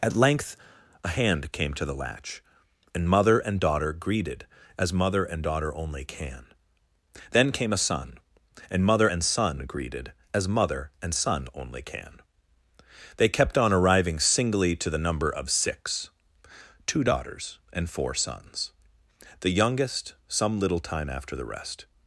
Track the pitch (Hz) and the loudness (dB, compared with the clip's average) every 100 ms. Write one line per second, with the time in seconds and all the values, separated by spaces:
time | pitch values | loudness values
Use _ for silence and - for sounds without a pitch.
0 | - 101 131 147 - - - - _ _ | 0 4 4 4 -4 -14 -20 -20 _ _
1 | 90 104 113 80 69 - 73 69 71 69 | -6 0 2 0 -4 -4 -4 -2 -6 -4
2 | 64 50 - - _ _ _ _ _ 87 | -8 -10 -14 -16 _ _ _ _ _ -2
3 | 85 98 104 117 - 98 87 76 78 82 | 4 6 8 6 4 0 2 2 0 -2
4 | 95 110 80 62 - - - - 90 92 | -2 -2 -2 -8 -14 -20 -18 -4 -2 2
5 | 95 98 92 82 80 78 78 73 80 69 | 2 2 0 -2 -2 -2 -2 -4 -8 -8
6 | 69 - 73 62 57 _ _ _ _ _ | -10 -10 -10 -10 -18 _ _ _ _ _
7 | _ - - 117 139 - 117 98 - 71 | _ -20 2 4 4 0 0 0 0 -2
8 | - - _ _ _ - - 92 95 110 | -4 -16 _ _ _ -20 -4 2 4 6
9 | 110 87 82 - 104 69 67 73 64 64 | 4 4 0 0 0 -2 -8 -8 -8 -8
10 | 62 _ _ 101 92 113 90 69 69 _ | -12 _ _ -2 0 2 2 0 -8 _
11 | 87 - - 76 65 71 64 64 64 - | -6 -2 -2 -2 -6 -12 -12 -12 -12 -14
12 | - - _ _ _ _ _ _ _ - | -14 -20 _ _ _ _ _ _ _ -20
13 | - - 113 - 139 139 113 92 92 95 | -20 2 2 4 2 4 4 6 6 6
14 | 87 78 - - 120 101 90 85 85 78 | 4 0 0 2 2 2 2 0 -2 -2
15 | 85 78 78 - 64 - - - - - | -2 0 -2 -4 -4 -2 -2 -6 -8 -8
16 | - _ _ _ - - - _ - 160 | -10 _ _ _ -20 -20 -20 _ -4 0
17 | 127 65 - - - - _ 87 85 - | 0 0 -4 -12 -14 -16 _ -6 -6 -4
18 | 64 67 - 60 - - - _ _ _ | -4 -4 -6 -8 -12 -10 -10 _ _ _
19 | _ _ - - 92 92 113 127 131 - | _ _ -20 -4 0 2 2 2 -2 -4
20 | - - _ - 107 107 95 87 - 82 | -12 -20 _ -2 0 2 0 0 -2 -6
21 | 73 65 - 65 58 50 - - - _ | -4 -8 -8 -10 -8 -10 -12 -14 -18 _